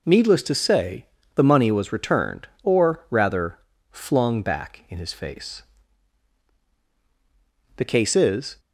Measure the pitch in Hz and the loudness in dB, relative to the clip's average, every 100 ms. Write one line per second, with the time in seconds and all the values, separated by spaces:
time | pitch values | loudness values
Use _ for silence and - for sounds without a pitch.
0 | - 202 226 170 - 143 - - 90 92 | 4 4 6 2 2 -4 0 0 -2 -10
1 | - _ _ - 139 143 113 104 98 110 | -16 _ _ 2 4 6 4 2 -2 -6
2 | - 139 55 50 - _ 202 185 165 160 | -2 -2 -2 -10 -18 _ 0 2 2 -2
3 | _ 117 98 90 85 - _ _ _ - | _ 0 0 -2 -6 -10 _ _ _ -20
4 | - 135 120 113 98 76 - - _ 87 | -2 0 0 -2 -4 -6 -8 -20 _ -12
5 | 82 - 73 - - - _ _ _ _ | -12 -10 -12 -12 -16 -20 _ _ _ _
6 | _ _ _ _ _ _ _ _ _ _ | _ _ _ _ _ _ _ _ _ _
7 | _ _ _ _ _ _ _ - 123 123 | _ _ _ _ _ _ _ -10 -2 0
8 | 107 190 135 101 - - _ | 2 2 2 0 -8 -18 _